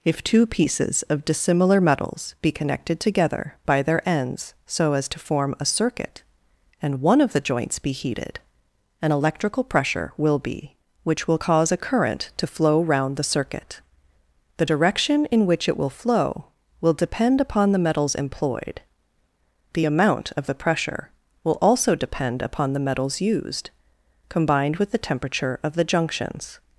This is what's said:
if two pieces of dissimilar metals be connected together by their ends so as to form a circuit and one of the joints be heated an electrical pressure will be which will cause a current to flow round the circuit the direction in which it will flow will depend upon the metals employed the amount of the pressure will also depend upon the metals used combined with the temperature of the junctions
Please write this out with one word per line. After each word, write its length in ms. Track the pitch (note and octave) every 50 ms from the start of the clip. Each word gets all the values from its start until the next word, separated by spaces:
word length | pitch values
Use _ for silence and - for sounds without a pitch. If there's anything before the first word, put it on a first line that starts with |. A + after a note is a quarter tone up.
| _
if 200 | E3+ D#3+ - -
two 240 | - - A3 A#3
pieces 560 | A3+ - - D#3 C#3 - - C#3 - - - - _
of 160 | D3+ C#3+ -
dissimilar 540 | - D#3 - - - F3 F3 F#3 F#3 G3 G3
metals 540 | F#3 D#3+ C#3 - - - - - - - - _
be 100 | - D#3
connected 480 | - - D3+ D3 C#3 - _ - E3 E3
together 560 | - A3 G3 G3+ E3+ D3 - - - - - _ _
by 160 | - C#3+ C3+ C#3
their 240 | D#3+ D#3+ E3 -
ends 480 | F#3 E3+ D3 B2+ B2 - - - - _ _ _
so 280 | - - - E3 D3+ C#3+
as 140 | C#3 C#3 -
to 100 | - D3+
form 360 | - - D3+ C#3+ C#3 C#3 C#3 -
a 60 | C#3+
circuit 580 | - - - G#3+ B3 - - - - _ - _ _ _ _ _ _ _ _ _ _ _ _
and 200 | - D3 C#3 C3
one 200 | C3+ E3+ A3+ D4
of 120 | D4 A#3 -
the 80 | C#3+
joints 360 | - - B2+ A#2+ A2+ - -
be 140 | - - C#3+
heated 480 | C3 - - C3+ A2 - - - - - _ _ _ _ _ _ _ _ _ _ _ _ -
an 80 | D3+
electrical 520 | D3+ C#3+ C#3+ D#3+ - - - G#3 - C4 B3+
pressure 480 | - - D3+ C3+ - - - - - -
will 220 | - D3 D3+ D3 C#3+
be 360 | - B2 C3+ - - C#3+ _ _ _ _ _ _ _
which 240 | E3 D#3 - -
will 120 | - E3
cause 340 | D#3 - - E3 D#3 E3 E3
a 60 | F3+
current 540 | - - - - A#3+ D#3 A2 - - - - _
to 120 | - -
flow 340 | - - - D#3+ D3+ D3+ D#3
round 340 | F3 D#3+ D3 C3+ C3+ C3+ C#3
the 80 | D3 D3
circuit 560 | - - D3 C3 - - - - _ - - _ _ _ _ _ _ _ _ _ _ _ _ _ _ _
the 80 | -
direction 640 | E3 D#3+ D#3+ C#3+ E3 F#3 G3+ - - - D4 D4 D4
in 180 | - A#3 A3+ G#3
which 240 | F3+ E3+ E3 - -
it 80 | -
will 140 | - C#3+ C3+
flow 560 | - - - A#3 A#3+ G3+ C#3+ - - - - _ _ _ _ _ _ _
will 140 | - E3 D#3
depend 440 | - F3+ - - - A3+ B3 C4+ C4+
upon 320 | C4+ - - G#3 G3+ G3+
the 80 | G3 F#3+
metals 360 | E3+ D#3+ D#3 D3+ D3 C#3+ -
employed 680 | - C#3 C3+ - - D3+ C#3 A#2 - - - - - _ _ _ _ _ _ _ _ _ _ _ _ _ _ _ _ _ _ -
the 100 | E3+
amount 480 | D#3+ D3+ D3+ D#3+ G3 G#3+ D3+ - - - -
of 100 | D3+ C#3
the 80 | - C3+
pressure 560 | - - E3+ D#3+ - - - - - - - _ _ _ _ _ _
will 160 | _ D#3+ D#3 -
also 360 | - F#3+ B3 B3 - G#3+ F3
depend 460 | D3 C3 - - - C#3 B2 A#2+ B2+
upon 300 | A#2+ B2 - - C#3+ C3+
the 60 | C#3 C#3
metals 420 | C#3 C3+ C3 C3 C3 C#3 C#3+ -
used 500 | F#3 G#3+ A3 E3 - - - - - - _ _ _ _ _ _ _ _ _ _ _ _
combined 480 | - E3+ D#3+ C#3 C#3 C#3 C#3 D3 D#3
with 140 | F3 G3+ G3+
the 80 | - A3
temperature 640 | - - D3 B2+ - C3 - - C#3+ C3 B2+ -
of 120 | - D3+ D3+
the 100 | E3 E3+
junctions 720 | - - E3+ E3 D#3 - - - - - - - - - - _ _ _